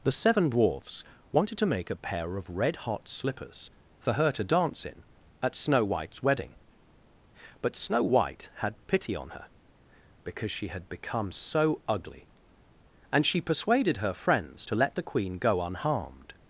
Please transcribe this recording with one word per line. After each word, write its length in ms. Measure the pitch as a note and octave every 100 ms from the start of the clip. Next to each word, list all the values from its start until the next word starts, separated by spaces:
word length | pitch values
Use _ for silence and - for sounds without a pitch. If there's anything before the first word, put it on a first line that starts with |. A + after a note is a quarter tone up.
The 80 | C3+
seven 380 | - A3+ A3 E3
dwarfs 540 | A#2+ G#2 C2+ - - - - -
wanted 260 | C#3 G#3 G#3
to 60 |
make 240 | G#3 G2+ F2
a 60 |
pair 400 | G2 - F2+ E2+
of 140 | G2 F2+
red 260 | F2 B2+ F3
hot 300 | - G#2 -
slippers 640 | - C3+ C3 - - - - - -
for 140 | -
her 180 | A#2 D#3
to 120 | C3
dance 420 | G2 E3+ E3 -
in 180 | C#2+ - - - - -
at 140 | B2+
Snow 300 | - - C3+
White's 360 | G#2 E2+ D#2 -
wedding. 340 | C#3 C#3 C2 - - _ - - - - - - - -
But 140 | -
Snow 280 | - - A3+
White 460 | - B2 D2 - - -
had 180 | G#2 - -
pity 280 | F#3+ -
on 140 | F2 B1+
her, 160 | - - - _ _ - - - -
because 280 | - - A2
she 160 | - G2
had 220 | G2 E2+
become 420 | F2+ - A#2 G2+
so 500 | - - D#3 D#3 - -
ugly, 400 | G#2 D2+ C2 - - - - - - - - -
and 140 | C#3+
she 160 | D3+ F3+
persuaded 560 | - D#3 - B3 G#3 A2
her 160 | G2+
friends 540 | F2+ - C3+ D2 C2
to 100 | -
let 240 | A2 C3 -
the 60 |
queen 360 | - A#2 F#2+ F2+
go 240 | A#2 F#2+
unharmed. 720 | F2 F#2 D3+ C3 C#2 C2+ - -